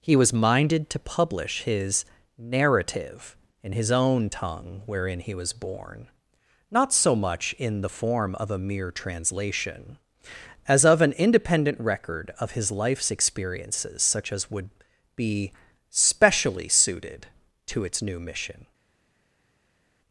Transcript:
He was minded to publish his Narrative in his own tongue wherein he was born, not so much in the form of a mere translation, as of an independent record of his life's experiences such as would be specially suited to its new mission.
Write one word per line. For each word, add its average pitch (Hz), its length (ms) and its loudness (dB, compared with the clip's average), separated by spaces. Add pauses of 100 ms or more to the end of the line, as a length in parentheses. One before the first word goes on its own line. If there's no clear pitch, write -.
He 156 120 6
was 127 180 6
minded 135 560 2
to - 100 -6
publish - 640 -2
his 98 400 -2 (400)
Narrative 120 920 0 (260)
in 101 120 -8
his 110 180 0
own 127 400 2
tongue 92 560 -8
wherein 92 340 -2
he 95 160 -8
was 90 160 -6
born, 95 560 -12 (640)
not 262 220 2
so - 200 4
much 95 440 -2
in 107 240 -2
the 95 80 -2
form 113 460 -2
of 104 140 -6
a 101 100 -2
mere 95 320 -4
translation, 92 1040 -6 (680)
as 139 200 6
of 160 160 8
an 147 120 6
independent 170 680 4
record 95 580 -4
of 113 120 -4
his 104 200 -4
life's 110 400 -2
experiences 95 920 -4
such - 280 0
as 101 180 -4
would 98 200 -6 (480)
be 104 340 -2 (380)
specially - 800 2
suited - 580 0 (380)
to - 180 -4
its - 180 -4
new 92 200 -6
mission. - 460 -12 (1400)